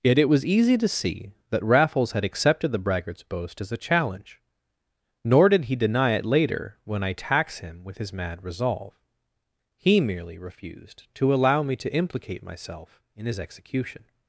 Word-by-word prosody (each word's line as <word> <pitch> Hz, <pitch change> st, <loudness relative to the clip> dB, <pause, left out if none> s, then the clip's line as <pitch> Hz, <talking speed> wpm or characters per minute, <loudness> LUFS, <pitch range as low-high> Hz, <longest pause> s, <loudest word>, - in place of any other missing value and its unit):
Yet 125 Hz, 0 st, +5 dB
it 150 Hz, -2 st, +6 dB
was 145 Hz, -2 st, +4 dB
easy 235 Hz, +7 st, +4 dB
to 225 Hz, -2 st, +1 dB
see 105 Hz, -, -4 dB, 0.2 s
that 110 Hz, -, -1 dB
Raffles 130 Hz, +1 st, +4 dB
had 105 Hz, -2 st, -1 dB
accepted 150 Hz, +9 st, +1 dB
the 110 Hz, -, -2 dB
braggart's 95 Hz, -2 st, -4 dB
boast 85 Hz, +2 st, -9 dB
as 100 Hz, -, -9 dB
a 115 Hz, -, -4 dB
challenge. 130 Hz, -, -2 dB, 0.8 s
Nor 135 Hz, +11 st, +7 dB
did 195 Hz, -7 st, +3 dB
he 130 Hz, -, -2 dB
deny 120 Hz, +1 st, +2 dB
it 110 Hz, -, -2 dB
later 125 Hz, -5 st, 0 dB
when 105 Hz, -2 st, -4 dB
I 95 Hz, -1 st, -2 dB
tax -, -, -1 dB
him 85 Hz, 0 st, -15 dB
with 95 Hz, +2 st, -15 dB
his 105 Hz, -4 st, -7 dB
mad 90 Hz, -1 st, -9 dB
resolve; 95 Hz, +5 st, -5 dB, 0.8 s
he 200 Hz, +2 st, +5 dB
merely 85 Hz, -, -5 dB
refused 90 Hz, +1 st, -16 dB
to 135 Hz, 0 st, +2 dB
allow 135 Hz, +2 st, +4 dB
me 135 Hz, -3 st, -3 dB
to -, -, -7 dB
implicate 130 Hz, -, -4 dB
myself -, -, -15 dB
in 105 Hz, +2 st, -13 dB
his 115 Hz, -4 st, -5 dB
execution. 125 Hz, +8 st, -8 dB
115 Hz, 175 wpm, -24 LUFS, 95-145 Hz, 0.8 s, Nor